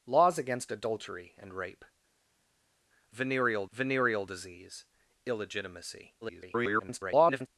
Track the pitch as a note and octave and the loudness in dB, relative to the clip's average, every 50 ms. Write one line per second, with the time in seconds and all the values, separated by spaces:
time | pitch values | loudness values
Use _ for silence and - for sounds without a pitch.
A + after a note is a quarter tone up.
0 | _ A#2+ B2 D3+ F3 F3+ E3+ D#3+ C3 B2+ B2 B2 - - A#2 G#2 - A2+ A2 G#2 | _ 6 8 8 8 8 6 2 0 0 -2 -2 -2 -6 -6 -4 0 -2 -2 -2
1 | - - G2 F2+ F2+ F2 _ - G2+ G2 F#2 F#2+ F#2 F#2 - _ - - _ _ | -4 -8 -10 -10 -12 -14 _ -16 -16 -10 -8 -6 -8 -8 -10 _ -20 -20 _ _
2 | _ _ _ _ _ _ _ _ _ _ _ _ _ _ _ _ _ _ _ _ | _ _ _ _ _ _ _ _ _ _ _ _ _ _ _ _ _ _ _ _
3 | _ _ A2 G#2+ C3 C3 C3+ C3 B2 A#2+ A2 G#2 G2 F#2+ G#2+ A#2 C3 C3 C3+ C3 | _ _ -6 -6 -2 0 2 2 2 2 2 0 -2 -4 -4 -4 -2 0 2 2
4 | B2+ A#2+ A2 G#2 G2 F#2 F#2+ F2+ F2+ F#2 F2 F2 F#2+ G#2 - - - _ _ _ | 4 4 2 0 -2 -4 -8 -10 -10 -14 -14 -16 -18 -16 -18 -18 -18 _ _ _
5 | _ _ _ _ _ C3 A#2+ G#2+ G#2 F#2+ - G#2 G2 F#2 F2 E2+ - - - F#2+ | _ _ _ _ _ -4 -4 -4 -4 -6 -6 -8 -6 -8 -12 -12 -12 -12 -14 -14
6 | - - _ _ A2+ A2 - E2+ F#2 F#2 - A#2 A#2+ - - - - - B2+ - | -18 -20 _ _ -12 -12 -10 -12 -14 -4 -2 -2 0 2 0 0 -2 -2 -10 -6
7 | F#2+ F#2+ A2 C#3+ E3 E3+ D#3 B2+ C3 - _ | -4 2 6 6 6 6 4 0 -6 -12 _